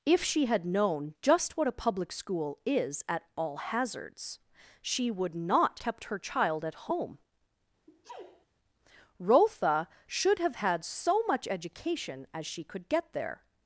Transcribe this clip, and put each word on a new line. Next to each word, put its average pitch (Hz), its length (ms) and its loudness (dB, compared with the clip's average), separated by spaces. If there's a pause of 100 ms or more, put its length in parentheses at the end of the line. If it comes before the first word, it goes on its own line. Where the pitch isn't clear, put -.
If 339 180 4
she 302 220 2
had 214 200 0
known 175 560 0
just - 360 2
what 311 100 2
a 240 100 -4
public 190 340 -2
school 160 540 -4
is, 160 420 0
at 170 160 -2 (140)
all 151 200 -4
hazards - 800 -6 (440)
she 240 260 0
would 185 240 -2
not 180 460 2
kept - 260 -6
her 196 160 -6
child 170 440 0
at - 220 -6
home; - 320 -4 (2000)
Rotha 185 680 4 (220)
should 381 320 2
have 339 160 0
had 175 280 0
so 403 440 0
much 269 180 0
education 175 880 -6
as 160 100 -6
she - 200 -10
could 185 240 -12
get 330 240 -2
there. 120 320 -6 (200)